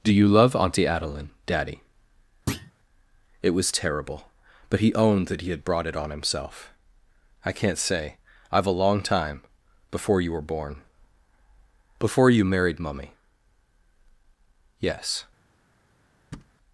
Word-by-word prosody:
"Do 110 - +5
you 105 +1 +7
love 110 +5 +7
Auntie - - +2
Adeline, 75 -3 -4 0.2
Daddy?" - - -3 1.6
It - - +3
was - - +1
terrible, - - -3 0.4
but 100 - +1
he 110 +1 +4
owned 105 -5 +3
that 95 -4 -5
he 90 - -7
had 80 -4 -6
brought 85 -2 -1
it 80 - -6
on 75 -1 -5
himself. 75 +1 -5 0.7
"I - - -2
can't - - -2
say. 75 -2 -1 0.3
I've 100 -1 +2
a 95 -1 0
long 100 +1 +3
time; 75 -8 -2 0.5
before 95 -3 +1
you 85 -1 -3
were 80 -1 -6
born." 75 -2 -9 1.2
"Before 130 -1 +5
you 110 -5 +6
married 90 -4 +1
Mummy!" 70 0 -9 1.7
"Yes." - - -3
90 Hz, 125 wpm, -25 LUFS, 75-100 Hz, 1.7 s, you